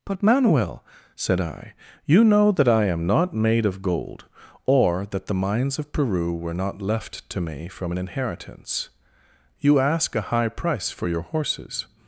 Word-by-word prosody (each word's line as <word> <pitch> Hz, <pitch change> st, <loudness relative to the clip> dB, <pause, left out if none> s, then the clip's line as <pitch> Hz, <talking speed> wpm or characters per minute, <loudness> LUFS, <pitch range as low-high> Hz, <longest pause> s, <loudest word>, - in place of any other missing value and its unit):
"'But, 195 Hz, -1 st, -6 dB
Manuel,' 210 Hz, -, +3 dB, 0.3 s
said 95 Hz, -1 st, 0 dB
I, 80 Hz, -3 st, -8 dB, 0.3 s
'you 180 Hz, +10 st, +7 dB
know 210 Hz, -1 st, +6 dB
that 145 Hz, -8 st, +4 dB
I 110 Hz, -2 st, +4 dB
am 85 Hz, -3 st, -1 dB
not 170 Hz, -, +2 dB
made 110 Hz, +1 st, +2 dB
of 95 Hz, -2 st, -2 dB
gold, 90 Hz, -3 st, -4 dB, 0.4 s
or 100 Hz, -9 st, +3 dB
that 95 Hz, -1 st, -6 dB
the 105 Hz, -, -3 dB
mines 105 Hz, +9 st, -1 dB
of 150 Hz, -1 st, -7 dB
Peru 90 Hz, -, -1 dB
were 85 Hz, 0 st, -5 dB
not 95 Hz, +3 st, -4 dB
left 110 Hz, +3 st, -4 dB
to -, -, -3 dB
me 80 Hz, -1 st, -6 dB
from 90 Hz, -1 st, -7 dB
an 90 Hz, -, -3 dB
inheritance. 95 Hz, +7 st, -5 dB, 0.7 s
You 145 Hz, -1 st, +5 dB
ask 155 Hz, +5 st, +1 dB
a 110 Hz, -, +1 dB
high 120 Hz, +4 st, 0 dB
price 140 Hz, -, -2 dB
for -, -, -5 dB
your 85 Hz, -1 st, -2 dB
horses.' 155 Hz, -, -3 dB
110 Hz, 175 wpm, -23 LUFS, 90-145 Hz, 0.7 s, you